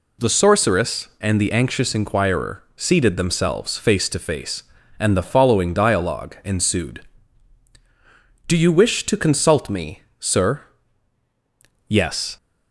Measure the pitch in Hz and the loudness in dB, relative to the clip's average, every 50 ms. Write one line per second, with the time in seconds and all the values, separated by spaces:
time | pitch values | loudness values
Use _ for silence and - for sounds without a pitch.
0 | _ _ _ _ 120 110 - - - 202 208 202 - - 92 92 123 - - - | _ _ _ _ -2 0 2 4 4 4 4 4 4 2 2 2 0 -2 -6 -10
1 | - - _ _ - 107 107 104 104 - - 113 127 120 - - 127 - - 110 | -12 -16 _ _ -2 0 2 2 2 2 2 0 0 0 -2 -4 -4 -2 -2 -4
2 | 104 - - 101 98 98 92 76 58 50 - - _ _ _ - - - 180 175 | -4 -2 -2 0 0 0 0 -2 -4 -6 -10 -12 _ _ _ -10 -2 0 2 4
3 | 127 107 90 92 90 90 - - 95 82 62 50 - - - - - 120 104 95 | 4 2 0 0 -4 -4 -2 -2 -4 -4 -4 -6 -8 -10 -10 -2 2 2 2 2
4 | - - - 98 - - 80 69 - - - - _ _ _ _ _ _ - - | 0 -4 -6 -8 -6 -8 -8 -8 -8 -10 -12 -12 _ _ _ _ _ _ -8 -2
5 | 107 107 101 90 90 - - 131 135 131 113 98 90 87 85 101 104 117 110 87 | 0 2 2 0 -2 2 2 4 4 6 4 2 2 0 0 0 0 2 0 0
6 | 87 87 73 55 - 76 - - - 98 98 90 - - - 92 82 60 57 - | -2 -4 -6 -8 -10 -16 -18 -14 -6 -6 -4 -2 -2 -2 -2 -4 -6 -6 -12 -18
7 | - - _ _ _ _ _ _ _ _ _ _ _ _ _ - _ _ _ _ | -20 -20 _ _ _ _ _ _ _ _ _ _ _ _ _ -20 _ _ _ _
8 | _ _ _ _ _ _ _ _ _ - 165 170 160 175 160 156 220 240 - - | _ _ _ _ _ _ _ _ _ -2 0 2 2 4 6 4 4 4 2 -6
9 | - - 214 196 - 160 - - - 160 156 135 - - 101 92 80 76 - - | -4 -4 -4 0 0 0 0 2 4 4 4 2 2 -4 -6 -6 -6 -8 -12 -16
10 | _ _ _ _ - - - 104 92 104 139 147 - _ _ _ _ _ _ _ | _ _ _ _ -8 -2 0 0 0 0 -2 -4 -10 _ _ _ _ _ _ _
11 | _ _ _ _ _ _ _ _ _ _ _ _ _ _ _ _ _ _ 104 104 | _ _ _ _ _ _ _ _ _ _ _ _ _ _ _ _ _ _ 0 0
12 | 87 76 - - - - - _ _ _ _ _ _ _ | 0 0 -4 -8 -10 -10 -12 _ _ _ _ _ _ _